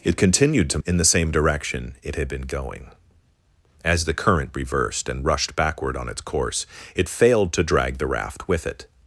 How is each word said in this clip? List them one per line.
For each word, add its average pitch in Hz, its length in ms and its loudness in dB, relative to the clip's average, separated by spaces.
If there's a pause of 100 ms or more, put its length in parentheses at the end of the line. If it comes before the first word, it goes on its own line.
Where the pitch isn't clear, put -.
It 87 140 0
continued 107 540 4
to 80 120 0
in 87 140 0
the 82 80 2
same 80 260 2
direction 73 680 -2
it 71 140 -8
had 69 120 -4
been 67 140 -6
going. 64 480 -8 (920)
As 82 220 2
the 85 80 0
current 76 420 2
reversed 67 540 -2
and 64 160 -6
rushed 76 320 0
backward 76 400 -2
on 60 140 -8
its - 100 -10
course - 460 -4 (280)
it 90 140 0
failed 113 460 4
to 87 100 2
drag 69 320 2
the 69 120 -4
raft 55 380 -6
with 85 200 -2
it. - 220 -10 (180)